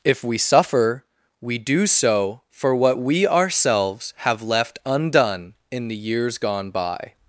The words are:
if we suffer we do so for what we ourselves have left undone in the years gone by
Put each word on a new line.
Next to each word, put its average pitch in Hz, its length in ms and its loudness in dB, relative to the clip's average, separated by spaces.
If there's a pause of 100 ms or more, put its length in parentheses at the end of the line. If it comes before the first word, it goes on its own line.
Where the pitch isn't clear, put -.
if 139 200 2
we 117 160 -2
suffer 131 640 2 (380)
we 120 180 -4
do 139 260 0
so 107 640 0
for 131 260 -2
what 127 220 2
we 156 300 0
ourselves 117 880 0
have 113 240 -2
left 113 420 -2
undone 131 720 0 (180)
in 123 180 -6
the 110 80 -6
years 117 420 -4
gone 101 340 -4
by 87 420 -6 (140)